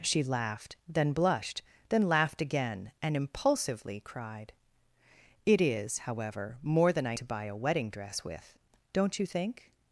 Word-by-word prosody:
She 165 -2 +3
laughed, 120 -4 -3
then 155 -3 +2
blushed, 180 +5 +2 0.3
then 225 -4 +5
laughed 155 -1 +4
again, 125 -9 -2
and 155 -2 0
impulsively 140 - 0
cried: 110 -2 -11 0.9
"It 210 -2 +8
is, 110 - +1
however, 110 -2 -6
more 165 +4 +5
than 155 -6 -1
I 115 -1 -2
to 125 - -6
buy 115 -3 -5
a 100 -1 -8
wedding 140 0 0
dress 100 -1 -7
with, - - -12 0.4
don't 195 0 +2
you 200 - 0
think?" 185 +7 -5
135 Hz, 150 wpm, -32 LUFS, 110-165 Hz, 0.9 s, It